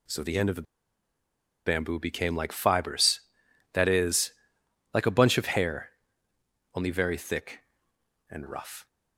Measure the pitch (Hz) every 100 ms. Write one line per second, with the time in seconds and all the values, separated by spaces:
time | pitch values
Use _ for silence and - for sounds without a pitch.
0 | - - 76 95 101 87 80 _ _ _
1 | _ _ _ _ _ _ - 82 78 85
2 | 85 - 87 85 78 - 104 92 85 69
3 | - - _ _ _ _ _ 92 92 92
4 | 87 87 - _ _ _ _ _ _ 113
5 | 117 98 123 - - - 85 76 - _
6 | _ _ _ _ _ _ _ - 90 87
7 | 90 82 - 85 - - _ _ _ _
8 | _ _ _ 82 69 - - - - _
9 | _